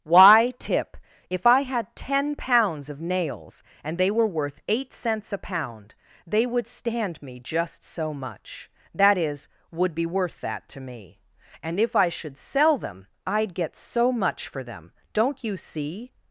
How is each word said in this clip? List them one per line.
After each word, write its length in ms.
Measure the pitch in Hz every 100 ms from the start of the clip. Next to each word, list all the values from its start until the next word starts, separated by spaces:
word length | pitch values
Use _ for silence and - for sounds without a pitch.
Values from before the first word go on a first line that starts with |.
"Why, 500 | 147 175 190 220 247 -
Tip, 400 | - 165 - - - _ _
if 160 | 180
I 180 | 240 262
had 320 | 262 254 220 -
ten 380 | - 277 294 294
pounds 520 | - 240 208 151 139
of 120 | 143
nails, 640 | 170 185 160 104 80 - _ -
and 160 | 147 165
they 120 | 190
were 160 | 214 220
worth 340 | 160 143 - -
eight 240 | 233 262
cents 400 | - 233 220 -
a 60 | 196
pound, 560 | - 180 131 113 101 - _ _ -
they 180 | 208
would 220 | 247 240 -
stand 560 | - 233 233 202 160
me 160 | 135 123
just 440 | - 160 170 -
so 300 | - - 156
much, 580 | 143 127 101 - - - _ _
that 240 | 165 196 190
is, 320 | 156 147 - _ _
would 240 | 165 180
be 100 | 156 165
worth 340 | 185 180 -
that 260 | 117 107 -
to 120 | 139
me; 400 | 131 123 90 90 _ _ _ -
and 180 | 160 175
if 160 | 220 214
I 120 | 175
should 280 | - 151 139
sell 400 | - 277 311 269
them 300 | 131 92 95 _ -
I'd 280 | 208 214
get 200 | 175 165
so 380 | - - 233 240
much 340 | 247 180 - -
for 160 | 139
them. 300 | 123 95 82 _ _
Don't 300 | - 247 285
you 140 | 220 196
see?" 560 | - 156 147 185 247 _ _